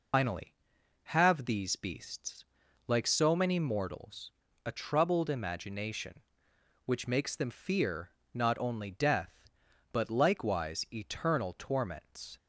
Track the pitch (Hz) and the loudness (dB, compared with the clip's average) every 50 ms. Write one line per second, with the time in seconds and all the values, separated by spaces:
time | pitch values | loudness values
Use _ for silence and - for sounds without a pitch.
0 | _ _ - 135 135 120 92 82 - - _ _ _ _ _ _ _ _ _ _ | _ _ 2 4 4 2 0 -4 -8 -12 _ _ _ _ _ _ _ _ _ _
1 | _ - - 156 175 185 180 143 123 120 113 101 98 95 - - - 95 - - | _ 0 4 6 6 6 6 4 0 0 0 0 0 -4 -6 -4 -4 -8 -8 -8
2 | - - - - _ - - - - _ _ _ _ _ _ _ _ - 120 120 | -12 -14 -14 -12 _ -14 -14 -14 -20 _ _ _ _ _ _ _ _ 0 0 2
3 | 113 - - - 156 156 165 175 185 180 180 175 160 135 107 104 95 90 85 - | 2 0 2 4 4 4 4 4 2 2 2 2 2 2 0 0 0 -2 -4 -8
4 | - - - - - - _ _ _ _ _ _ _ 117 - - - - - 147 | -10 -16 -16 -16 -16 -16 _ _ _ _ _ _ _ -8 -8 -8 -6 0 4 4
5 | 165 170 180 170 165 147 143 123 107 87 87 85 - 101 98 101 104 110 107 - | 4 4 4 2 2 0 -2 -2 -2 -4 -4 -6 -6 -8 -6 -6 -6 -6 -6 -8
6 | - - - - _ _ _ _ _ _ _ _ _ _ _ _ _ - 123 120 | -10 -10 -12 -16 _ _ _ _ _ _ _ _ _ _ _ _ _ -2 -2 -2
7 | - 120 123 135 139 - - - 139 123 - - - - 190 202 143 98 85 80 | 0 0 0 0 0 -2 -4 -4 -4 -4 -4 -8 -4 -2 0 2 2 0 0 -6
8 | 87 - _ _ _ _ - 120 120 117 117 - - 123 117 110 104 101 92 _ | -8 -12 _ _ _ _ -4 0 2 2 2 2 -2 -2 -2 -4 -6 -8 -4 _
9 | 143 147 135 95 85 - _ _ _ - _ _ _ _ _ _ _ _ - 117 | 2 2 2 2 -2 -6 _ _ _ -20 _ _ _ _ _ _ _ _ -2 -2
10 | 110 - 110 120 143 180 202 - - 110 98 85 80 78 80 - - _ - 113 | -2 0 4 4 4 4 4 2 -2 -2 -2 -2 -2 -4 -6 -8 -8 _ -8 -10
11 | 104 _ - - - 165 165 131 104 92 - - - - 135 135 123 92 80 71 | -8 _ -10 -2 0 0 0 2 0 -4 -6 -10 -6 -2 -2 -2 -2 -2 -6 -10
12 | - _ _ - - - - _ _ | -14 _ _ -16 -16 -16 -16 _ _